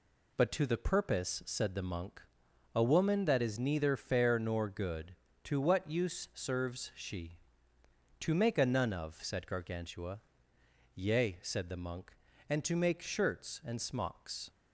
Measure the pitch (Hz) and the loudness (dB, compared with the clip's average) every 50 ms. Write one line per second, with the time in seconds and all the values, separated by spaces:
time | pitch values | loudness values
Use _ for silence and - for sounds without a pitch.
0 | _ _ _ _ _ _ _ - 123 117 - - 147 117 117 - - - - 202 | _ _ _ _ _ _ _ 0 2 2 2 -2 0 0 0 0 2 2 2 2
1 | 202 - 113 90 90 - - - - - - - 117 101 92 95 92 90 90 85 | 2 2 0 0 0 -2 -6 -8 -8 -10 -4 -2 -2 0 0 -2 -2 -2 -2 -4
2 | 87 101 _ - - _ _ _ _ _ _ _ _ _ _ 113 117 120 143 175 | -4 -8 _ -18 -20 _ _ _ _ _ _ _ _ _ _ 2 4 6 6 6
3 | 196 196 202 202 196 160 135 123 120 113 104 110 123 139 147 151 143 143 139 - | 6 4 2 2 2 2 2 2 2 0 0 0 0 0 2 2 2 2 0 0
4 | - - 131 123 120 120 120 113 113 113 113 110 107 104 98 - 101 90 82 80 | -2 0 2 4 6 4 4 4 2 0 2 0 0 -2 -2 -2 -2 -2 -2 -4
5 | 80 87 92 _ _ _ _ _ _ - 147 139 135 160 185 185 - 151 156 170 | -6 -10 -14 _ _ _ _ _ _ -2 -2 0 4 4 2 2 2 -2 -2 -2
6 | 180 175 - - - - _ - - - 131 127 127 127 123 127 - - - - | -2 -2 -4 -8 -12 -12 _ -10 -4 -2 0 0 0 -2 -4 -8 -12 -12 -12 -14
7 | - - 107 90 85 80 85 - - _ _ _ _ _ _ _ - _ _ _ | -10 -8 -6 -6 -8 -8 -14 -20 -20 _ _ _ _ _ _ _ -20 _ _ _
8 | _ _ - _ - - 160 170 214 233 220 - 135 127 127 131 127 113 98 87 | _ _ -14 _ -2 0 2 4 4 4 4 4 4 4 4 2 2 2 0 -2
9 | 82 78 80 - - - - 92 - - 95 92 87 - 90 87 85 - - 90 | -4 -6 -8 -10 -10 -6 -6 -6 -4 -2 -4 -4 -4 -4 -6 -6 -6 -8 -8 -8
10 | 85 87 98 107 _ _ _ _ _ _ _ _ _ _ _ _ _ _ _ 95 | -8 -8 -8 -10 _ _ _ _ _ _ _ _ _ _ _ _ _ _ _ -4
11 | 92 101 110 123 123 104 87 90 - - - 107 90 85 90 90 90 87 87 90 | 0 2 4 4 2 0 -2 -6 -10 -6 -4 -4 -4 -4 -6 -6 -4 -6 -6 -8
12 | - - - _ _ _ _ - - - 147 151 147 - 170 170 175 175 170 175 | -10 -14 -20 _ _ _ _ -20 -4 -2 -2 -2 0 0 0 2 2 2 0 -2
13 | - - - - 202 147 90 - - - - - - 135 117 117 - - - 120 | -6 -6 0 2 2 2 2 -2 -10 -12 -12 -10 -8 -6 -6 -6 -6 -4 -2 -2
14 | 95 82 - - _ - - - - - _ _ _ _ | -2 -2 -4 -10 _ -12 -12 -12 -12 -14 _ _ _ _